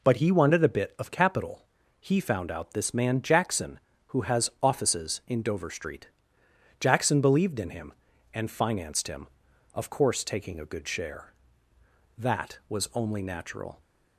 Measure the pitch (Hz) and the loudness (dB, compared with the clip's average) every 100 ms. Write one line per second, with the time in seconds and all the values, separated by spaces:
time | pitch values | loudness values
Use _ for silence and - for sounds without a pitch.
0 | - 123 165 185 143 170 156 104 98 - | 6 4 4 6 6 6 4 2 -4 -6
1 | 131 - 185 113 - - _ _ _ _ | -10 2 2 2 -6 -12 _ _ _ _
2 | - 190 - 98 87 82 - 107 - 120 | -2 -2 0 -2 -2 -6 -6 -4 -4 0
3 | 123 127 - 160 185 - 90 131 _ _ | 0 0 4 2 2 -6 -6 -10 _ _
4 | _ 131 104 120 - _ 131 - 101 85 | _ -4 0 0 -2 _ 0 2 -2 -2
5 | 80 - - 120 110 104 85 - 80 67 | -6 -10 -4 -4 -2 -4 -6 -10 -10 -12
6 | - _ _ _ _ _ _ _ 131 135 | -18 _ _ _ _ _ _ _ 2 4
7 | - 147 135 139 196 135 90 85 76 _ | 4 4 6 4 2 -2 -8 -10 -14 _
8 | _ _ _ 110 110 - 113 107 78 - | _ _ _ -6 -6 -2 -2 0 -4 -6
9 | - 71 69 _ _ _ _ - - - | -6 -10 -14 _ _ _ _ -10 -8 2
10 | 135 - - 107 - 82 76 82 76 - | 2 2 -4 -6 -6 -10 -10 -10 -8 -6
11 | 78 71 - _ _ _ _ _ _ _ | -8 -10 -18 _ _ _ _ _ _ _
12 | _ - 120 101 - - _ 107 - 120 | _ -6 -2 -2 -4 -12 _ -6 -4 -4
13 | 110 107 95 87 - - - - _ _ | -2 -4 -6 -8 -10 -12 -12 -14 _ _
14 | _ | _